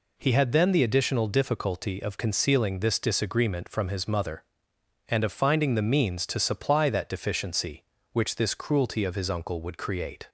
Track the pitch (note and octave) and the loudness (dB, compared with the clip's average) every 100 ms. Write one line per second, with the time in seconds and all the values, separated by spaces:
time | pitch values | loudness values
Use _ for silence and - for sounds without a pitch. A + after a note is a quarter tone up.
0 | _ _ C#3 B2 C3 D3 F#3 F#3 A#2 C3 | _ _ 2 2 4 4 4 4 4 2
1 | - B2 A2 A#2+ C3 A#2 G2+ F2+ G#2+ F#2 | 2 0 2 0 0 -2 -2 -2 -4 -4
2 | G#2+ - A2+ - - C3+ G#2 F#2+ A2 - | -6 -2 -2 0 2 2 2 0 0 0
3 | B2 - G2 A#2 A2+ F2+ - - F#2+ G2 | -2 -2 0 0 0 -2 -4 -4 -2 -4
4 | F2+ G#2 F#2+ D#2+ _ _ _ _ _ _ | -2 -2 -2 -8 _ _ _ _ _ _
5 | - A2+ G#2+ - C#3 D#3 D3 A2+ G#2+ C#3+ | -2 0 0 0 2 2 2 2 2 2
6 | G#2+ F2+ - A2 - - - D3+ D3+ G#2 | 2 -2 -4 -4 -2 -2 0 2 2 0
7 | - - - F#2 F#2+ - E2 D2 _ _ | -2 -4 -2 -4 -4 -4 -6 -10 _ _
8 | _ A#2 A2 - - - - D3 B2 A2+ | _ -2 -2 -2 -2 -2 0 0 2 0
9 | F#2+ F#2+ F#2 F2 - E2+ E2 E2+ - F#2 | -2 -2 -2 -4 -4 -4 -6 -8 -6 -4
10 | D#2 C#2+ - | -4 -8 -16